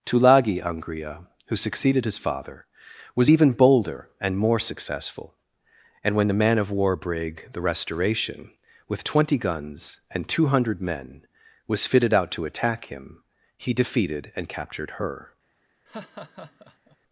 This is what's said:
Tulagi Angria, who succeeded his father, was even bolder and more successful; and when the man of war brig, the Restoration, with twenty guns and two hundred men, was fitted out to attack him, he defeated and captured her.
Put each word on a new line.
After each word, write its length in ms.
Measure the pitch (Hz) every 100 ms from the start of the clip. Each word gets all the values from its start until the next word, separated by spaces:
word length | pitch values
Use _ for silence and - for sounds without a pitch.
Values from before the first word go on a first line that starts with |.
Tulagi 560 | - 123 127 135 110 87
Angria, 640 | 87 82 82 80 76 76 87 _ -
who 80 |
succeeded 500 | 113 110 - 135 135
his 120 | 113 -
father, 480 | - 69 67 69 _ _ - - -
was 160 | - 127
even 220 | 156 147
bolder 580 | 120 131 131 87 65 - _
and 180 | 98 95
more 220 | 110 113
successful; 760 | - - - 73 - - - _ _ _ _ _ _ _
and 120 | 107 104
when 120 | 104
the 120 | 101
man 180 | 110 113
of 140 | 98
war 240 | 101 95 87
brig, 540 | 90 82 82 80 -
the 100 | -
Restoration, 920 | 87 82 - 82 95 110 - 71 - _ _ _ _
with 160 | 104
twenty 340 | - 151 147 131
guns 640 | 95 80 73 73 - - _
and 200 | 92 85
two 180 | - 151
hundred 320 | 135 117 90
men, 440 | 90 76 64 69 _ _ _ _ -
was 180 | 107 -
fitted 280 | 123 117
out 180 | 104 87
to 140 | - 78
attack 400 | - 120 113 -
him, 380 | 69 69 85 _ _ _ _
he 160 | -
defeated 580 | 120 123 123 87 76 - -
and 100 | 85
captured 440 | - 73 - 78
her. 420 | - 90 69 - _ _ _ _ _ _ 220 196 - 151 - 165 _ - _ _ _ _